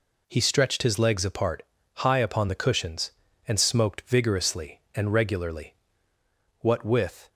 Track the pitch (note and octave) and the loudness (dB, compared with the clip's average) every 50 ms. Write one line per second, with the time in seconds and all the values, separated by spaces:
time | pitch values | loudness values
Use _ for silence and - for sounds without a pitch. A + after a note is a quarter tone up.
0 | _ _ _ _ _ _ - B2+ - - - C#3+ C3+ - - - - B2 G2+ G2 | _ _ _ _ _ _ -2 0 0 2 2 2 2 2 0 -2 0 0 2 2
1 | A2+ A2+ A2 F#2+ F2+ G2 - - G#2 F2+ D#2+ - - _ _ _ _ _ _ - | 2 2 2 0 -2 -4 -2 -2 -2 -2 -4 -6 -12 _ _ _ _ _ _ -2
2 | - C3 C3 C3 A#2 G#2 - A2 G#2 F#2+ F#2 - - C3+ A#2 - - F2 D#2+ - | 0 2 2 2 0 0 0 -2 0 0 -2 0 0 0 0 0 -4 -6 -8 -8
3 | - - _ _ _ _ _ _ _ - A#2 F#2+ - - - A#2 A2 G#2 - - | -8 -10 _ _ _ _ _ _ _ -4 0 0 0 2 2 2 0 0 -2 -8
4 | _ - B2 B2 A#2+ A2+ G2+ F2+ - - - F2+ D#2 C#2+ - _ _ _ _ A2 | _ 0 0 2 2 2 -2 0 -2 -4 -4 -6 -12 -12 -14 _ _ _ _ -4
5 | G#2 G#2 G#2 A2+ A2+ G2 G#2+ F2+ F2 E2+ D#2+ D#2 D2+ - _ _ _ _ _ _ | -2 2 2 2 2 2 -2 -4 -4 -4 -6 -8 -12 -14 _ _ _ _ _ _
6 | _ _ _ _ _ _ _ _ _ _ _ _ - A2+ A#2 - - G#2+ A#2 A#2+ | _ _ _ _ _ _ _ _ _ _ _ _ 2 2 2 2 0 0 0 2
7 | G2 F2 - - - _ _ | 0 -2 -6 -14 -20 _ _